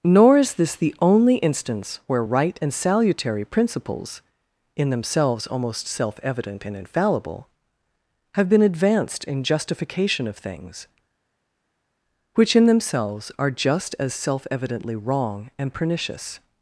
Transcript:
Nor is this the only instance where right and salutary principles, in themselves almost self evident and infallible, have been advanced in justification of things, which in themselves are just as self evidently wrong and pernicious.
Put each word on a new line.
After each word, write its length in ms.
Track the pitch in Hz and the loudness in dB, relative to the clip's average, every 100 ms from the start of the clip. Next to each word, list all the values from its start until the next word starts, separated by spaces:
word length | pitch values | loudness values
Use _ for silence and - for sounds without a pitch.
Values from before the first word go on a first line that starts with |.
Nor 360 | 175 185 233 285 | 6 8 8 8
is 160 | 262 | 4
this 200 | - 165 | 0 -2
the 200 | - 160 - | 0 -2 2
only 360 | 170 214 240 254 | 4 6 4 4
instance 600 | 160 139 - 107 98 - - | 0 -2 -6 -8 -8 -14 -4
where 160 | 127 | -2
right 360 | 110 127 160 - | 0 0 0 -2
and 100 | 147 | -6
salutary 720 | - 185 208 226 165 123 107 | -2 0 2 2 0 -2 -4
principles, 760 | 104 - 233 - - - - - _ _ _ _ _ | -2 0 0 -2 -6 -8 -8 -14 _ _ _ _ _
in 160 | - 143 | -4 -2
themselves 560 | 123 110 160 143 117 - | -2 -2 0 0 -2 -4
almost 400 | 127 120 110 - | -4 -4 -6 -10
self 320 | - 113 - | -4 -6 -4
evident 440 | 135 123 101 101 | -6 -6 -8 -10
and 120 | 104 101 | -10 -12
infallible, 720 | - 165 208 143 - - - _ _ _ _ _ _ _ _ | -4 0 0 0 -4 -14 -16 _ _ _ _ _ _ _ _
have 140 | - 185 | -2 4
been 120 | 214 | 6
advanced 640 | 208 165 196 214 131 - | 4 4 2 2 0 -8
in 180 | - 135 | -6 -4
justification 840 | 127 156 - - 160 - 196 - 117 | -2 -2 -2 -6 -6 -2 -2 -2 -4
of 100 | 101 | -6
things, 500 | 101 82 90 - - _ _ _ _ _ _ _ _ _ _ _ _ _ _ | -12 -12 -14 -18 -20 _ _ _ _ _ _ _ _ _ _ _ _ _ _
which 220 | - 226 233 | 2 4 6
in 100 | 233 | 6
themselves 640 | 226 - 131 104 104 - - | 4 2 -4 -4 -6 -12 -4
are 120 | 139 | -4
just 440 | 123 131 165 - - | 0 0 0 -4 -6
as 120 | 135 | -6
self 340 | - - 135 - | -4 -4 -4 -4
evidently 460 | 135 127 120 117 110 | -6 -4 -6 -6 -6
wrong 540 | 107 139 117 101 113 - | -2 -2 -2 -6 -12 -8
and 160 | 139 | -8
pernicious. 680 | - 165 170 - - - - _ _ | -4 -4 -4 -6 -10 -14 -16 _ _